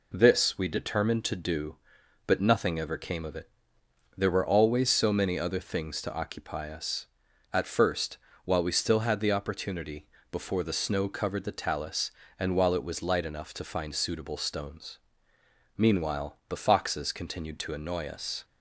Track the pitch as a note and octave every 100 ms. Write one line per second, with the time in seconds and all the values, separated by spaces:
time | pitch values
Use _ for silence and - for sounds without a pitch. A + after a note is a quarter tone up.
0 | _ F#2+ A#2 - - - F2+ - - G#2+
1 | G#2+ A2+ - F2+ F2 D#2+ D2+ - _ -
2 | _ _ - - G#2 A2+ G2 D#2+ D2+ D#2
3 | - F2 D#2+ D#2 - _ _ _ _ _
4 | _ - F#2+ F2+ - G2+ A2 B2 C3 -
5 | G#2+ G#2 G2 F2 E2+ F#2 - F2 D#2 -
6 | - E2 D#2+ - - D#2+ D2+ D#2 - -
7 | - _ _ _ _ F#2 - - G#2 -
8 | - - _ - - F2+ F2 - - A2
9 | A2+ G#2+ G#2+ G2+ G#2 G2 - F2+ D2+ D2
10 | - _ _ F2 - F#2 E2 - - G2
11 | G2 - G2+ G2+ G2 - - D2+ D#2 -
12 | - - - - F#2 F2+ F#2 F2+ D2 E2
13 | F2 F2+ D#2+ D2+ D#2 - - F2 D#2 D2+
14 | - D#2+ C#2+ D2 - E2 C#2+ D#2 - -
15 | _ _ _ _ _ _ _ - A2 F#2+
16 | D#2 D2 D2 - _ E2+ - G2+ - D2+
17 | C#2+ - E2 E2+ D#2 D2 - D2+ D#2 F2
18 | D2 - - - - _